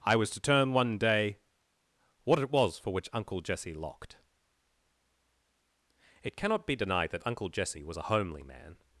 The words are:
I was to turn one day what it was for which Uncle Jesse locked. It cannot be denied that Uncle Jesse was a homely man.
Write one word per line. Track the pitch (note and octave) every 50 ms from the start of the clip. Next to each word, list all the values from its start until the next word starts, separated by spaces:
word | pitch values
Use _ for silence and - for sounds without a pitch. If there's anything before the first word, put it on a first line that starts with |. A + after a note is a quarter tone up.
| -
I | G#2 A2+
was | A2+ G#2+ -
to | - G#2
turn | - - C#3+ C#3 C3+ C3 C3
one | B2+ B2 A#2+ A2+
day | G2+ A2+ A2+ A2 G#2+ G#2+ G#2 G#2 - _ _ _ _ _ _ _ _ _ _ _ _ _ _ _ _ _
what | - D#3+ D3
it | C3+ C3
was | D3 C#3 B2 F#2 - -
for | - G#2
which | F#2 F#2 - - -
Uncle | A#2 G#2 - G2 F#2
Jesse | E2 - F#2 - - F2+ D#2+
locked. | D#2 D#2+ D2 - _ - - - _ _ _ _ _ _ _ _ _ _ _ _ _ _ _ _ _ _ _ _ _ _ _ _ _ _ _ _ _ _ _ _ _ _ _ _ _ _ _ _ _ -
It | C3+ -
cannot | - G3 G#3 A3 G#3+ -
be | - C#3
denied | A2+ G#2+ F#2+ F#2 F2+ E2 D#2+
that | - E2+ -
Uncle | A#2+ A#2+ - G#2+ F2+
Jesse | - G#2 F#2 - - E2 D2
was | D#2 E2
a | D#2+ -
homely | - A2 G#2+ G2+ F2 D#2 D2 C#2+
man. | C#2 C2 - B2 D2+ E2+ _ _ _ _ _